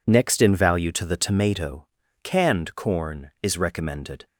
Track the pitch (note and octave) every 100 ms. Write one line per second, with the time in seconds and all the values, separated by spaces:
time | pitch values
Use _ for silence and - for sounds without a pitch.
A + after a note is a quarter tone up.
0 | - A#2 - - G#2+ F#2+ F#2 F2 E2+ -
1 | E2 E2+ - G2 G#2 F#2+ D2+ C#2 _ _
2 | _ _ - F#3 E3+ G2 D#2+ - - F2
3 | D#2 D2+ C#2 _ G2+ F2 F2 - D#2+ D2
4 | C#2 C2+ -